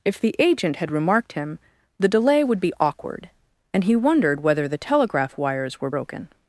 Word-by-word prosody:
If 200 0 -2
the 225 -2 0
agent 190 - +2
had 165 -3 -5
remarked 180 +10 +1
him, 150 +1 -8 0.4
the 195 - +3
delay 275 +8 +4
would 235 -8 0
be 180 -2 -1
awkward 185 +6 -3 0.4
and 195 - +1
he 225 +4 +3
wondered 240 - +2
whether 150 -1 +1
the 150 +1 -5
telegraph 190 - 0
wires 135 -2 -4
were 135 0 -5
broken. 140 0 -7
180 Hz, 185 wpm, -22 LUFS, 145-230 Hz, 0.4 s, delay